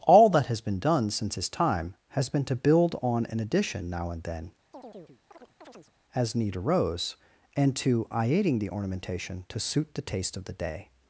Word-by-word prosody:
All 220 +3 +11
that 155 - +4
has 115 -2 -3
been 100 -4 -4
done 130 - +2
since 110 -1 -2
his 90 -2 -2
time 85 +3 -1
has 135 -2 -1
been 145 -2 0
to 135 0 -2
build 160 +7 +5
on 120 -2 0
an 115 0 -4
addition 145 - -1
now 85 0 -5
and 85 -1 -9
then, 85 +2 -9 1.6
as 120 -2 -1
need 105 -5 -1
arose, 90 - 0 0.4
and 140 -2 +3
to 120 -5 +1
iating 135 - +2
the 100 -2 -4
ornamentation 95 -1 -7
to 115 - -7
suit 145 +7 -1
the - - -6
taste 95 -3 -4
of - - -10
the - - -9
day. - - -8
115 Hz, 180 wpm, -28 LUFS, 95-140 Hz, 1.6 s, All